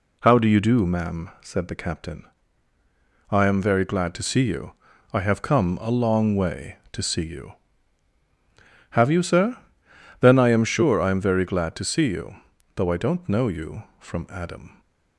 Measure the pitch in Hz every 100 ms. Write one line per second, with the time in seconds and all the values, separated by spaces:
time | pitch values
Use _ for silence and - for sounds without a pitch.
0 | _ _ 117 120 110 104 107 123 87 87
1 | 85 85 87 - - 95 87 - 87 80
2 | - 80 - _ _ _ _ _ _ _
3 | _ _ _ 104 98 98 101 95 92 98
4 | 87 - - 123 123 73 - _ _ _
5 | _ 107 98 98 - 143 90 90 113 123
6 | 117 110 110 101 90 69 82 - _ -
7 | - - 80 73 50 - _ _ _ _
8 | _ _ _ _ _ _ _ _ _ -
9 | 123 170 175 175 214 254 _ _ _ -
10 | - - 123 131 123 113 113 - 170 98
11 | 90 95 98 92 92 92 82 - 95 -
12 | 143 85 53 - _ _ _ - 90 87
13 | 120 175 - 101 127 80 80 110 - _
14 | - 87 - 95 85 - - - _ _
15 | _